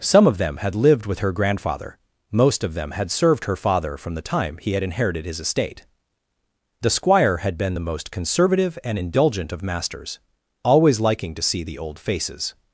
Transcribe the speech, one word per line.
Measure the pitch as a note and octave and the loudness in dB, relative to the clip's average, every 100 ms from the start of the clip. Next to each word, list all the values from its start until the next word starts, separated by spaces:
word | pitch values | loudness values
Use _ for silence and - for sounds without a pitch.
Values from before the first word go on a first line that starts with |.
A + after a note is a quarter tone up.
Some | - G3 | 6 6
of | G3 F#2 | 6 4
them | E2+ C#2+ | -4 -4
had | G2+ | -6
lived | G2+ C#3 C#3 | 2 4 4
with | G#2 F#2 | 0 -2
her | G2 | -2
grandfather; | F2+ G2 G2+ - C#2+ - - _ _ _ | 0 -2 0 -4 -6 -10 -16 _ _ _
most | G#2+ C3+ - | 2 4 2
of | F#2 | -4
them | D#2+ D2+ | -6 -6
had | - F#2+ | -6 -6
served | - E3 C#3 | 0 2 2
her | - | -2
father | F#2 G#2+ F#2 D#2 C#2+ | -2 0 0 -2 -8
from | - | -8
the | D#2+ | -8
time | - E3+ E2+ - | -4 -4 -4 -6
he | - | -4
had | F#2+ | -2
inherited | F#2 F2 A2 E2 | -4 -2 -2 -2
his | E2+ E2 | -8 -8
estate. | - - G#2 - _ _ _ _ _ _ _ _ _ _ | -4 -4 -4 -8 _ _ _ _ _ _ _ _ _ _
The | A#2 | -2
Squire | - F3+ G3 B2 E2+ | 0 4 4 4 2
had | G2 | -4
been | E2 F#2+ | -2 -4
the | E2+ | -2
most | E2 D#2 - | -4 -6 -6
conservative | - E2+ - F3+ F#3 F#3 - | -8 -4 2 2 2 0 -4
and | B2 G#2 | -6 -4
indulgent | F2+ B2 D3+ G2 D#2+ | 0 2 2 0 -6
of | E2+ | -6
masters; | F#2+ F2 - C2+ C#2 - _ _ _ _ | -4 -4 -6 -10 -14 -16 _ _ _ _
always | A#2+ D3 D#3+ A2 | 4 6 6 4
liking | A2 A2+ F2 | 0 0 -6
to | D#2 | -4
see | - F#2+ | -4 -4
the | E2 D2 | -6 -8
old | D#2+ D2+ | -10 -8
faces. | - F#2 - - - _ _ | -4 -4 -4 -8 -10 _ _